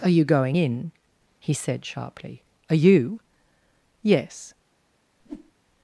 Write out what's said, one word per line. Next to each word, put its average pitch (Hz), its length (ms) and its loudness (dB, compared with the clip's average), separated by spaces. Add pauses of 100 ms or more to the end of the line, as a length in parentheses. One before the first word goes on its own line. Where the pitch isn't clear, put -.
"Are 185 60 2
you 165 160 4
going 139 320 0
in?" 160 380 -4 (480)
he 151 120 -4
said 131 320 -6
sharply. - 600 -14 (260)
"Are 160 60 2
you?" 170 420 4 (840)
"Yes." - 540 -2 (1300)